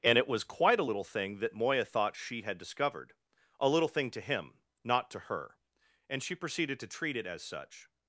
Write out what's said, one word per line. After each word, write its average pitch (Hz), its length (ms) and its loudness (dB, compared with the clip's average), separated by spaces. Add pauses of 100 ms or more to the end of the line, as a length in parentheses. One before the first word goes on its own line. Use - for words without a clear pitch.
And 117 140 8
it 127 100 6
was 120 160 0
quite 220 360 4
a 170 60 2
little 101 200 0
thing 98 360 -4
that 110 140 -2
Moya 120 300 2
thought 104 320 0
she 117 280 -8
had 98 140 -6
discovered; 92 540 -4 (480)
a 135 80 4
little 160 220 4
thing 135 220 -2
to 107 100 -8
him, 98 400 -6 (200)
not 123 300 0
to - 160 -10
her; 73 300 -6 (500)
and 135 160 -6
she 185 120 -6
proceeded 151 440 -4
to 110 80 -10
treat 147 300 -6
it 95 80 -6
as 87 180 -8
such. - 460 -12 (180)